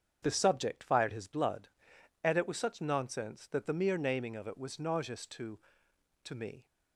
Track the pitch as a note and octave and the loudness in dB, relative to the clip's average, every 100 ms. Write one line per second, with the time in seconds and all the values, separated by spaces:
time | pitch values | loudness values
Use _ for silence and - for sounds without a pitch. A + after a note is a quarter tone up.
0 | _ _ D3 - G3 C#3 A#2 - - B2+ | _ _ -2 4 4 4 -2 -4 4 4
1 | A2 G#2+ F#2+ D3+ C3 G2 - _ - - | 4 0 -6 0 0 -2 -12 _ -20 -20
2 | - _ D#3+ D#3 F3 - A#3 - D3+ C#3+ | -20 _ 2 2 0 -2 -4 -2 0 0
3 | B2+ - A2 A#2+ - C#3 - D#3 F#3+ F3+ | 0 -4 -6 -10 -4 -2 0 0 2 2
4 | C#3 C3 A#2+ A2 G#2 G#2 C3 - D#3 E3 | 2 0 -2 -6 -8 -8 -10 -6 -2 0
5 | B2 A2+ - - A2+ G#2+ - _ _ _ | -2 -8 -10 -10 -8 -10 -18 _ _ _
6 | _ _ - B2 A2 C3 _ _ _ | _ _ -14 -8 -8 -8 _ _ _